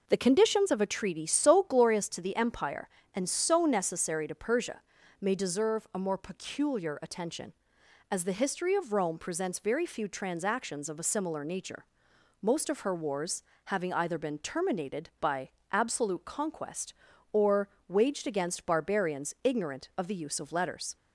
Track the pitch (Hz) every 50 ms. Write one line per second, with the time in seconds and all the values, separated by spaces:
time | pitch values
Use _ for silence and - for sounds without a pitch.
0 | _ _ - - - 247 269 302 440 - - 415 403 381 302 208 208 196 - -
1 | 233 196 160 156 156 160 - - - - 330 392 - _ 262 247 240 233 220 208
2 | 196 - - - 170 196 - - 233 240 - - 160 143 143 - - _ _ _
3 | _ _ _ 196 185 175 - - - - 330 339 339 311 262 196 180 - 185 170
4 | - - 160 156 156 147 151 _ - - 233 247 - - - - _ _ _ _
5 | - - _ _ 190 196 190 180 196 180 170 202 220 220 220 220 - _ - 185
6 | 190 190 190 - - - 180 _ - - - - 285 294 269 214 165 156 147 -
7 | - - - - 175 170 - - - 107 - _ _ _ _ _ _ _ - _
8 | _ _ 202 185 170 196 185 196 262 277 - - 349 359 392 403 370 233 208 202
9 | 180 165 160 - - 180 175 160 190 185 180 - - 208 233 311 349 - - -
10 | 214 196 - - 208 185 175 165 175 202 226 254 - - 156 143 147 156 151 151
11 | 165 - - 214 190 170 160 147 143 156 180 190 - - - - - _ _ _
12 | _ _ _ _ _ _ _ _ - 202 262 320 - - 294 - - 202 180 170
13 | 156 147 139 143 151 190 - - _ _ _ _ _ - 196 185 175 180 165 151
14 | 170 165 170 156 160 151 147 147 - - - 233 190 392 262 175 143 135 - 143
15 | 170 - _ _ - 156 139 135 131 - _ _ _ _ - 202 233 226 - -
16 | 247 196 180 - _ - - - 294 320 - - - - - - - - - _
17 | - - - _ _ _ - 214 208 202 202 202 202 _ _ _ _ - 175 202
18 | 226 285 285 - - 285 202 202 175 175 - - _ - 170 160 151 185 202 214
19 | 190 160 147 135 143 - - _ _ 262 262 233 180 147 135 131 - - _ -
20 | 185 170 214 175 151 147 - - 156 135 156 170 180 151 - - - - - _
21 | _ _